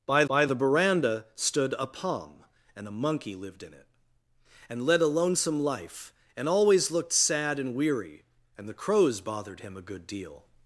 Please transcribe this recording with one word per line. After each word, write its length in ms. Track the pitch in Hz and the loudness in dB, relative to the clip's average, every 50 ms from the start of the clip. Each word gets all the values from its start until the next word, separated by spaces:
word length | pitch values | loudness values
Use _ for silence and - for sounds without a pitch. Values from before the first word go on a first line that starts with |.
| _ | _
By 200 | - 139 147 151 | 4 4 4 4
by 200 | 139 135 143 151 | 4 4 4 4
the 100 | 139 135 | 4 2
veranda 680 | 120 135 135 139 160 185 196 190 175 139 117 110 110 107 _ _ | 2 2 2 4 4 4 4 4 2 2 2 0 -2 -6 _ _
stood 380 | - - - - 151 135 127 123 | -4 -4 -2 0 0 0 0 -2
a 100 | - 131 | -4 -6
palm, 560 | 127 - - - 185 156 107 80 76 71 - - _ _ _ _ _ _ | -8 -6 -6 -4 -4 -4 -4 -8 -12 -20 -20 -20 _ _ _ _ _ _
and 120 | 101 104 | -14 -12
a 40 | 104 | -10
monkey 440 | 104 107 135 151 156 147 - 107 98 | -8 -4 -2 -2 -2 -2 -6 -8 -10
lived 280 | 92 98 95 90 - 92 | -10 -12 -14 -14 -16 -18
in 100 | 80 73 | -20 -20
it, 140 | 67 - _ _ _ _ _ _ _ _ _ _ _ _ _ - - - - | -20 -20 _ _ _ _ _ _ _ _ _ _ _ _ _ -20 -20 -16 -12
and 160 | 120 120 123 | -8 -4 2
led 160 | 151 170 170 | 2 4 4
a 60 | 165 | 4
lonesome 540 | 151 147 165 175 180 185 175 - 170 156 147 143 | 2 2 2 2 2 0 0 0 -2 -2 0 0
life, 500 | 147 135 107 85 82 - - - - _ _ _ _ _ | -2 -2 -4 -8 -14 -16 -18 -18 -18 _ _ _ _ _
and 100 | - 127 | -6 -2
always 440 | 156 180 202 208 208 196 185 156 - | 0 2 4 6 6 6 6 4 2
looked 200 | 156 170 151 - | -2 -2 -2 0
sad 480 | - - - - 156 147 151 147 147 139 | 0 2 2 2 0 0 0 -2 -2 -2
and 160 | 131 131 117 | -4 -4 -2
weary, 480 | 127 151 156 143 117 92 80 73 - _ _ _ _ _ _ _ | 0 0 0 0 -2 -4 -8 -14 -20 _ _ _ _ _ _ _
and 100 | - 101 104 | -14 -12 -12
the 40 | 107 | -12
crows 460 | - - - 208 214 185 139 117 95 | -8 -4 0 4 4 4 4 2 -2
bothered 380 | 95 110 107 107 98 101 92 85 | -6 -6 -6 -6 -8 -10 -12 -12
him 160 | - 101 92 | -14 -14 -14
a 60 | 95 | -14
good 260 | 90 95 98 90 85 | -12 -12 -12 -12 -10
deal. 380 | - 104 98 90 73 73 71 _ _ _ _ _ | -10 -10 -10 -10 -10 -14 -18 _ _ _ _ _